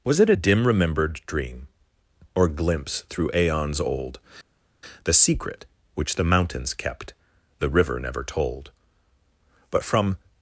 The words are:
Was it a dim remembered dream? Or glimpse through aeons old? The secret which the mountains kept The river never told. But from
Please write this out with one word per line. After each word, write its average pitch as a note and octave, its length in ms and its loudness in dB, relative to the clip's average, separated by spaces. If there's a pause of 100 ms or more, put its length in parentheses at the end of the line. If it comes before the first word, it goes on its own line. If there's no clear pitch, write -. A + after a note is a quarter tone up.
Was D3 160 2
it G#3+ 120 6
a G3 40 6
dim G2+ 320 4
remembered D#2+ 600 2
dream? C2 400 -6 (640)
Or F#2 140 4
glimpse D#2+ 640 -2
through E2 260 -2
aeons D#2 460 0
old? C2 400 -4 (840)
The E2 80 0
secret - 540 0 (280)
which - 220 -4
the F#2 80 0
mountains F2 480 0
kept - 400 -8 (460)
The C#2+ 120 -2
river C2+ 300 2
never B1 240 -6
told. C2+ 460 -4 (1000)
But - 120 0
from G2+ 340 0 (240)